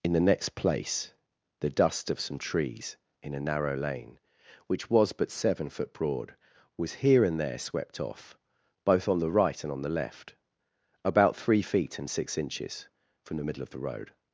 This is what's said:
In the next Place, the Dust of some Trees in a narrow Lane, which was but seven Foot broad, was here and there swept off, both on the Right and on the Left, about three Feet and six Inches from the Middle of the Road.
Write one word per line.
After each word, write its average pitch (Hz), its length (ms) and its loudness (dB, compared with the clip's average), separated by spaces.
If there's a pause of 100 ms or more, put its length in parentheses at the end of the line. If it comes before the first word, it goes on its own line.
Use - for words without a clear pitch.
In 87 100 2
the 85 60 4
next 92 360 2
Place, - 580 -2 (460)
the 76 100 0
Dust 80 400 2
of 76 100 -2
some 71 200 -8
Trees 65 580 -4 (240)
in 71 140 -8
a 69 40 -6
narrow 73 380 -2
Lane, 65 400 -6 (480)
which - 240 -4
was 107 220 4
but - 180 -2
seven 85 400 -2
Foot - 240 -8
broad, 67 400 -4 (420)
was 85 200 -6
here 131 280 6
and 82 160 2
there 65 200 -4
swept - 400 -8
off, - 360 -10 (480)
both 92 240 4
on 92 120 2
the 82 100 0
Right 87 340 2
and 76 80 -6
on 69 120 -6
the 71 60 -4
Left, 78 440 -6 (720)
about 95 300 6
three 107 260 4
Feet 92 380 0
and 71 120 -8
six - 280 -4
Inches - 500 -6 (360)
from - 120 -8
the 76 80 -4
Middle 69 180 -6
of 62 100 -10
the 69 60 -12
Road. 60 340 -8 (220)